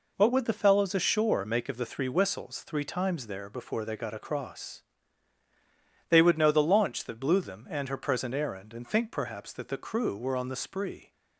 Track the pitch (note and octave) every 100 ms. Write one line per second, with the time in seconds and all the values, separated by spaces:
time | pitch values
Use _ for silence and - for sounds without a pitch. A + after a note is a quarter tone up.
0 | _ - A3 B3+ A3+ G3 G3+ G3+ G3 F#3+
1 | - G#3+ A3+ A#2+ G#2 A#2 A#2+ A#2 A#2+ -
2 | C3 C#3+ F#3+ - F#2+ - - D3+ C#3+ -
3 | F#3+ E3 A2+ G2 G2+ A#2+ - A#2 A2 G#2+
4 | A2 G#2+ - D3 G#2+ E2+ - - _ _
5 | _ _ _ _ _ _ _ _ _ _
6 | _ E3 E3+ D#3 D#3 D3+ D3+ G#3 E3+ -
7 | - A#2 C3 F#3+ G#2 F#2+ C#3 D#3 C3+ C3+
8 | - B2+ B2 C3+ D3 F#2+ G#2+ A#2 A#2+ A3
9 | A3+ - A#2 G#2 - - A#2 C3+ - A3+
10 | G#3+ G2+ B2+ C3 B2+ C3 - F#3+ G3 F2+
11 | - _ _